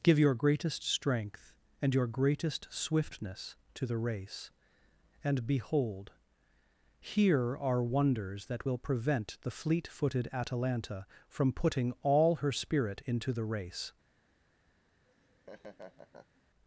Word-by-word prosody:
Give 170 -4 +8
your 145 -2 +7
greatest 145 +4 +1
strength 115 -7 -1 0.3
and 135 -2 +2
your 130 -2 +3
greatest 140 +5 0
swiftness 150 -11 -3 0.2
to - - -4
the 120 -1 -2
race, 110 -4 -5 0.7
and 140 -5 0
behold! 125 -7 -1 0.9
here 145 - +3
are 125 -3 +1
wonders 120 -7 +1
that 125 +2 -5
will 130 -2 0
prevent 125 -2 -1
the 125 - -5
fleet 165 +6 -1
footed 130 -5 -1
Atalanta 120 -5 -3 0.2
from 135 -3 +1
putting 135 -7 0
all 155 +4 +6
her 145 -1 0
spirit 120 -6 -1
into 120 0 -1
the 115 -2 -3
race." 105 -5 -5
130 Hz, 110 wpm, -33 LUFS, 115-145 Hz, 0.9 s, Give